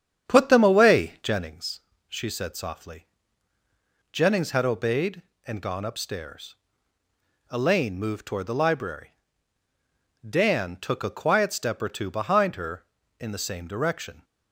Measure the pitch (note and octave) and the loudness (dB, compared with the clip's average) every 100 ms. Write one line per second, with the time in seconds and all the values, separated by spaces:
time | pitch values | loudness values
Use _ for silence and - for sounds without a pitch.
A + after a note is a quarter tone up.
0 | _ _ - C4 C4+ B3 G#3 F#3+ A3+ C#3+ | _ _ 4 4 8 6 8 8 8 6
1 | D#2+ - - G#2 E2 D#2+ - - _ _ | 2 -6 -4 -2 -4 -12 -12 -12 _ _
2 | _ - A2+ - F2 - F2 D#2+ F2+ E2 | _ -10 -8 -6 -8 -8 -10 -10 -14 -18
3 | _ _ _ _ _ _ _ _ _ _ | _ _ _ _ _ _ _ _ _ _
4 | _ - E3+ G#3 D#3+ C3 B2+ A2 A#2 B2 | _ 2 2 2 0 0 0 0 0 0
5 | F#3+ F#3 _ _ - A2 G2+ F#2 G#2+ - | -2 -8 _ _ -10 -8 -6 -6 -6 -8
6 | - F#2+ D2+ - - - _ _ _ _ | -8 -8 -10 -16 -20 -20 _ _ _ _
7 | _ _ _ _ _ B2 C#3 G3 A#2 F2+ | _ _ _ _ _ -2 0 0 0 -4
8 | G#2+ G#2+ - G2+ F#2 B2 D#3+ D3+ F#2 D2 | -4 -6 -6 -6 -4 0 0 0 -6 -10
9 | - _ _ _ _ _ _ _ _ _ | -16 _ _ _ _ _ _ _ _ _
10 | _ _ A2+ D3 G#3+ C#3+ F2+ F2+ - B2+ | _ _ -4 0 2 2 -2 -8 -6 -4
11 | G#2+ - D3+ G3+ G#2 - B2 G#2+ G#2 - | -4 -4 0 2 0 -4 -6 -4 -6 -6
12 | G2 G#2+ G#2+ G3+ G3 - E2 E2 _ _ | -6 -6 0 2 0 -4 -8 -10 _ _
13 | _ _ A#2 G2+ - F2 F2 G#2 D#3 - | _ _ -10 -8 -8 -8 -8 -4 -4 -4
14 | - - _ _ _ | -12 -16 _ _ _